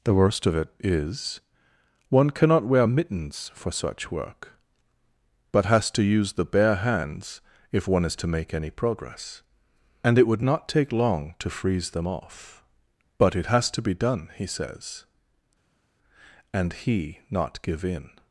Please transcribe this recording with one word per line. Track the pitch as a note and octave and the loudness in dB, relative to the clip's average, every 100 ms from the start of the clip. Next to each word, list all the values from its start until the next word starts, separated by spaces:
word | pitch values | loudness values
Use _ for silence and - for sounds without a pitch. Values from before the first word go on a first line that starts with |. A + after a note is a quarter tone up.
The | - | 4
worst | F#2+ F#2+ - | 6 4 4
of | G2 | 0
it | D#2+ D#2+ _ | 0 -4 _
is | G2 E2+ D2 B2 - - _ _ _ _ _ _ _ | 0 0 0 -6 -10 -12 _ _ _ _ _ _ _
one | C3 D3 | 4 4
cannot | - D#3 D#3+ | 2 4 4
wear | G#2+ C3 A#2 | 4 4 4
mittens | B2+ F3 F#2+ D2 - - | 2 0 -6 -6 -10 -16
for | - F2+ | -10 -8
such | - C#2+ - - | -6 -6 -8 -8
work, | E2 G#1+ - - _ _ _ _ _ _ _ _ _ _ | -8 -8 -14 -20 _ _ _ _ _ _ _ _ _ _
but | G#2 F#2+ | 0 4
has | A2 - | 2 2
to | - | 0
use | G2+ G#2+ G2+ | 2 2 0
the | - E2+ | -2 0
bare | G2+ G#2+ F#2+ | 2 2 2
hands | A2+ G#2 C#2+ E2+ - - _ _ _ | 0 -2 -4 -10 -14 -18 _ _ _
if | G#2 F#2+ | -4 2
one | F#2 E2+ | 2 2
is | - | -2
to | E2+ | -2
make | E2 D#2+ | -2 -4
any | D#2+ D#2 | -6 -6
progress, | - A#2 A2 B1 - - - _ _ _ _ _ _ | -4 -4 -4 -10 -16 -18 -18 _ _ _ _ _ _
and | A#2+ A#2 | 4 6
it | A2+ | 6
would | A2 | 4
not | B2+ D#3 - | 0 -2 0
take | D#3 C3+ | -2 0
long | A2+ A#2+ E2+ D2+ - | 0 0 0 -6 -10
to | F2+ | -10
freeze | - F#2+ F#2 E2+ | -4 -2 -2 -4
them | E2+ E2+ | -6 -4
off; | F2+ - - - - _ _ _ _ _ _ | -6 -12 -20 -20 -20 _ _ _ _ _ _
but | F#2+ F2+ | 2 4
it | E2+ | 0
has | A#2+ - | 0 0
to | - | -4
be | G#2 | -4
done, | F#2 A#2 A2+ D#2 - | -2 -2 -2 -8 -12
he | G2 | -10
says, | - C2 - - - _ _ _ _ _ _ _ _ _ _ _ _ - - _ | -8 -10 -10 -16 -18 _ _ _ _ _ _ _ _ _ _ _ _ -20 -20 _
and | G2 F2 | -2 -2
he | - - G#2+ D2+ - _ | -4 -2 -2 -4 -12 _
not | F#2+ D#2 - | -4 -4 -6
give | - D#2+ | -6 -4
in. | F2+ E2+ B1+ _ _ | -4 -6 -10 _ _